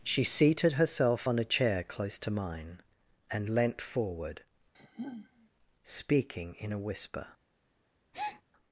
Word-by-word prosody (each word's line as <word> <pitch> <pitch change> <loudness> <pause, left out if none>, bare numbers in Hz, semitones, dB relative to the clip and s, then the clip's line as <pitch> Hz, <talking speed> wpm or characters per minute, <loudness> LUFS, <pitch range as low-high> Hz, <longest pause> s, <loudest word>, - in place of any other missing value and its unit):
She 135 - +1
seated 155 +5 +7
herself 135 -6 +2
on 125 -2 +1
a 115 - -1
chair 115 -6 +1
close 100 +3 -6
to 110 - -5
mine, 90 -4 -8 0.5
and 105 -1 -4
leant 120 +1 0
forward, 95 -9 -6 1.4
speaking 90 - -1
in 105 -1 -9
a 105 - -5
whisper. 105 0 -6
110 Hz, 110 wpm, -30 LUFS, 100-130 Hz, 1.4 s, seated